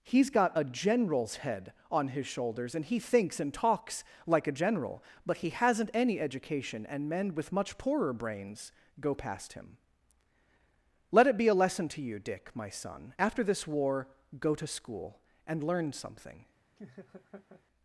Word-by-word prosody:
He's 260 +1 +5
got 205 -9 +5
a 160 - +4
general's 155 - +1
head 95 -2 -6 0.2
on 150 -5 +2
his 135 -1 -5
shoulders, 120 0 -4
and 160 -2 -3
he 240 0 0
thinks 215 -7 +2
and 145 -3 -2
talks 225 0 +1 0.2
like 165 -4 +4
a 150 - +1
general, 180 +10 -1 0.2
but 175 - 0
he 170 - -2
hasn't 235 +3 +3
any 230 -5 +2
education, 135 -5 -5
and 145 +1 -5
men 185 +2 -2
with 155 +2 -5
much 200 0 -1
poorer 270 - 0
brains 105 -2 -8 0.3
go 145 -1 +1
past 95 -7 -8
him. - - -17 1.3
Let 235 +4 +10
it 275 - +5
be 230 0 +3
a 215 - +8
lesson 185 -2 +3
to 150 - -8
you, 115 -6 -6
Dick, 95 - -9
my - - -8
son. 125 - -11
After 215 +6 +2
this 205 -6 0
war, 135 -3 0 0.3
go 150 +2 +1
to 155 +1 -7
school, - - -8 0.3
and 160 -1 -3
learn 165 -3 0
something." - - -13
160 Hz, 165 wpm, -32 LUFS, 135-205 Hz, 1.3 s, Let